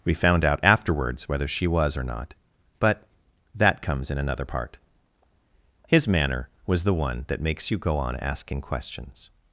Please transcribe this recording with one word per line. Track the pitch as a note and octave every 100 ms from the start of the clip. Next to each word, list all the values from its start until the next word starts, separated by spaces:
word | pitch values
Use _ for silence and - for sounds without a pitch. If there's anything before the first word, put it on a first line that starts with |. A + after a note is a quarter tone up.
We | -
found | E2 F2 F2
out | D2+ D2
afterwards | F#2 A2 - D2 B1 B1+ -
whether | C#2+ C#2+
she | - F2
was | E2 D2+
or | C#2
not, | B1+ A1+ - - _ _ _ _
but | A2 G#2 _ _ _ _ _
that | G#2 G#2 -
comes | - C#2 C2+
in | C#2
another | C#2+ B1+
part. | C#2 C2 A#1+ - _ _ _ _ _ _ _ _ _ _ _
His | E3 A#2
manner | F2 C#2 B1+ B1 _ -
was | F2+
the | F#2
one | F2 C#2+ B1 C2
that | C#2
makes | D#2+ D#2+ -
you | G2+
go | - D2+
on | B1+ B1+
asking | C#2 - - C#2
questions. | - B1+ - - C2+ - - _ _